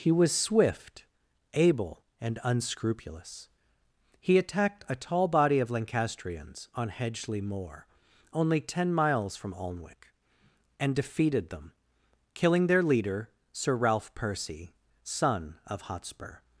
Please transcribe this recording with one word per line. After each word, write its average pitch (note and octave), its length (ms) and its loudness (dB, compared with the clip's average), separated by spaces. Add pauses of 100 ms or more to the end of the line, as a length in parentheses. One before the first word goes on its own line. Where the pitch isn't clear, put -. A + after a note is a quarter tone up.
He E3 100 4
was E3+ 200 6
swift, - 720 0 (480)
able, D3 480 2 (180)
and A2+ 240 -4
unscrupulous. A2+ 1040 -4 (720)
He F#3 200 4
attacked G3+ 500 -2
a C3 60 -2
tall F3+ 320 0
body D3 320 4
of A#2+ 100 0
Lancastrians A2 1040 -4
on A#2 160 -4
Hedgeley A2+ 500 -6
Moor, F#2+ 460 -8 (480)
only D#3+ 280 2
ten F3 340 -2
miles C#3 400 2
from G2 180 -8
Alnwick, F2+ 580 -10 (680)
and C#3 160 0
defeated C3+ 560 0
them, D#2+ 220 -12 (600)
killing F3 320 2
their F3+ 160 4
leader, A2+ 480 0 (220)
Sir - 240 -2
Ralph A2+ 400 0
Percy, F2 580 -6 (300)
son F2 640 -2
of G2+ 140 -6
Hotspur. - 600 -12 (200)